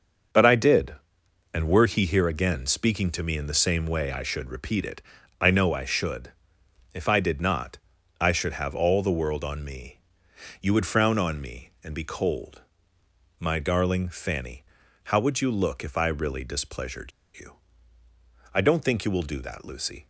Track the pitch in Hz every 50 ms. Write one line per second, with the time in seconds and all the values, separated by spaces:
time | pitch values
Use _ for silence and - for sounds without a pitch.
0 | _ _ _ _ _ _ _ 107 110 120 123 117 107 143 143 92 65 - - -
1 | _ _ _ _ _ _ _ _ _ _ - 85 80 80 90 107 117 104 - 110
2 | 98 82 95 95 87 85 78 76 92 92 85 67 65 - - - - 117 107 -
3 | 98 87 80 - 82 82 80 76 73 73 73 - - 92 85 82 80 80 82 80
4 | 73 67 67 67 - - - 78 67 65 64 64 - - 113 98 - - - -
5 | _ - - - _ _ _ _ 87 90 92 98 95 87 76 67 67 - - -
6 | 101 80 64 60 62 - _ _ _ _ _ _ _ _ _ _ _ _ _ 92
7 | - 113 107 104 90 87 78 69 87 95 90 64 60 - - - _ _ _ _
8 | _ _ _ _ 82 90 85 - - 85 69 - 73 71 69 - 85 87 92 101
9 | 95 101 87 80 80 76 76 73 78 73 73 73 73 71 67 65 62 - - _
10 | _ _ _ _ _ _ _ - - - - - - 98 104 110 98 - - 113
11 | 107 110 110 107 92 82 78 73 69 58 58 62 - - _ _ - 85 76 78
12 | 76 - - - 98 90 76 60 50 - - - _ _ _ _ _ _ _ _
13 | _ _ _ _ _ _ _ _ 85 80 80 80 76 90 87 90 90 90 92 92
14 | 92 87 - - - 95 80 69 62 60 62 - _ _ _ _ _ _ _ _
15 | _ - 107 104 110 143 135 - 135 131 113 101 92 78 67 - - 71 - 85
16 | 82 82 78 73 78 71 67 67 65 62 73 71 - - - - 65 64 - -
17 | - - _ _ _ _ _ - - - - _ _ _ _ _ _ _ _ _
18 | _ _ _ _ _ _ _ _ _ - - 98 98 135 160 160 - - 123 104
19 | - 107 95 90 82 69 80 67 62 58 53 - - - 65 - - - - -
20 | -